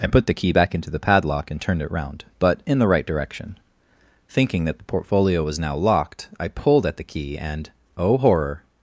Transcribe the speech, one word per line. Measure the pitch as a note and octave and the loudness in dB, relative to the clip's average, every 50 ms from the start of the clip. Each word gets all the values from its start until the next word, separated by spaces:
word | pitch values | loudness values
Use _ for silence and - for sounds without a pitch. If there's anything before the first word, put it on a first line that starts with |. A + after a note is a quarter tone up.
I | - | 0
put | F#2+ - - - | 4 2 2 2
the | - - | 2 -2
key | - - F2+ | 0 0 2
back | E2 F2+ F2 - - | 4 4 2 2 0
into | E2+ D#2 D2+ | -6 -6 -6
the | D2+ D2+ | -8 -4
padlock | - - G2+ G2 - D2+ C#2+ C#2+ D2 - | 0 2 2 4 2 0 -4 -4 -6 -8
and | D#2 D2+ | -10 -8
turned | - - F#2 D#2+ | -4 -4 -2 -2
it | D2 - | -4 -4
round, | F2 E2+ D2 C#2 D2 - - _ _ _ | -6 -8 -8 -8 -12 -16 -18 _ _ _
but | F#2 F2+ F2 - _ | 2 2 2 0 _
in | - C#3+ C3+ | -2 0 2
the | A#2 G2 | 4 4
right | F2+ D#2 C#2 | 2 2 0
direction. | - D#2+ D2 C#2 - - - - - F2+ _ _ _ _ _ _ _ _ _ _ _ _ _ _ _ | -2 -4 -4 -4 -6 -10 -16 -14 -16 -16 _ _ _ _ _ _ _ _ _ _ _ _ _ _ _
Thinking | - C3+ C3 - - F2+ D#2+ | 0 0 0 2 0 -2 -2
that | D#2+ D2+ - | -2 -4 -6
the | - | -8
portfolio | - - F2+ - - G#2 G2 G2 G2 F2+ E2+ D#2 | -6 -4 -6 -2 0 2 2 4 4 2 2 0
was | D2+ D2+ D#2+ | -2 -4 -4
now | D#2+ D2+ C#2+ | -4 -4 -2
locked, | D2 F2+ A2 G#2 D#2+ D2 - - - - - - _ | 0 2 2 2 2 0 -2 -10 -20 -20 -20 -10 _
I | F2 F#2+ | -8 -8
pulled | _ - - D3 C#3+ C#3+ G2 | _ -2 2 4 4 4 2
at | E2 D#2+ | 0 -4
the | - - | -6 -14
key | - - E2 D2 C#2+ D2 | -10 -8 -8 -8 -8 -8
and, | - D2+ D#2 D2+ D#2 D2+ - _ _ _ _ _ | -8 -8 -8 -8 -8 -10 -12 _ _ _ _ _
oh | - F2 G2 B2 | -2 0 0 2
horror! | C3 C3 B2+ F#2 D#2+ D2 C#2+ C#2+ D#2+ _ _ _ _ | 4 4 4 4 4 0 -4 -6 -10 _ _ _ _